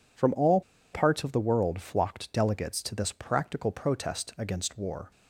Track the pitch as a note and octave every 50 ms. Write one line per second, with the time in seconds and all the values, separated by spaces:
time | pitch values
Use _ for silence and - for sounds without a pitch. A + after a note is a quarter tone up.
0 | _ _ _ - - B2+ C3+ B2+ C#3+ D#3+ F3+ F#3 - _ _ _ _ _ - -
1 | - D3+ D#3 - - C#3 - B2 G#2+ A2+ A#2 A#2 G2 E2+ F2+ F#2 - - - G2+
2 | F2+ F#2+ - - - - - A2+ A2 G#2+ G#2 - E2+ - - - - - A2 G#2
3 | G2+ - - _ - - A#2+ C3+ D3+ - - - - A2 - - - C#3+ C3+ -
4 | - - - - - - - - A2 F#2+ F#2+ F2 - - - G#2+ G2+ F#2 D#2+ E2+
5 | F#2 - _ _ _